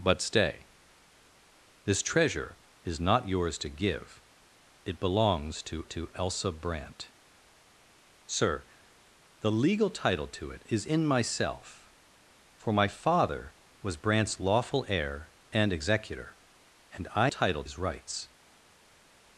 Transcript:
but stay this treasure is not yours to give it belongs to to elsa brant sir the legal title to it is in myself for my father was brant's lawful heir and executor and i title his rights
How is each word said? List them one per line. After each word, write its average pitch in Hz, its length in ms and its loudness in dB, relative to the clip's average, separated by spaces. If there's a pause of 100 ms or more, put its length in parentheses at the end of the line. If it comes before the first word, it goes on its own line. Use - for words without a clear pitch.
but 92 160 4
stay - 460 2 (1160)
this 101 180 2
treasure 92 560 0 (260)
is 82 160 -6
not 90 280 4
yours 90 320 0
to - 100 -8
give 80 540 -4 (600)
it 87 160 -6
belongs 92 640 2
to - 240 -8
to 85 260 -8
elsa 92 360 -4
brant 80 640 -8 (1120)
sir 82 400 0 (760)
the 107 120 0
legal 185 380 2
title 85 380 -2
to 71 220 -10
it 67 200 -14
is 107 160 -2
in 156 200 2
myself - 840 -2 (640)
for - 160 -2
my 101 160 6
father 98 640 0 (300)
was 90 160 -4
brant's 107 420 2
lawful 110 480 2
heir 76 460 -2 (180)
and 104 220 4
executor 80 640 -2 (520)
and - 240 -8
i 120 160 4
title 92 360 0
his - 180 -12
rights - 480 -6 (1120)